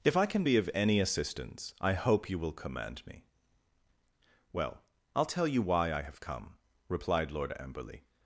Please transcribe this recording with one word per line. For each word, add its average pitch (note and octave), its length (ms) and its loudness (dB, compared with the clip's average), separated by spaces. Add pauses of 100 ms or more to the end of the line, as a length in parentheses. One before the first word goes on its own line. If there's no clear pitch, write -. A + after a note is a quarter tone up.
If D3+ 140 4
I G3 80 6
can G3+ 200 0
be C3 140 6
of F#2+ 160 4
any G#2 280 4
assistance - 800 -4
I F#2+ 120 2
hope G#2+ 360 2
you F#2 100 -2
will D#2+ 140 -2
command B1 520 -8
me." - 200 -16 (1300)
"Well, D2+ 300 -4 (320)
I'll D3 100 2
tell F3 220 -2
you C3+ 140 2
why E2+ 320 2
I D2 100 -4
have C#2 180 -14
come," - 380 -10 (300)
replied E2 440 0
Lord D2 280 -4
Amberley. C2 440 -12 (220)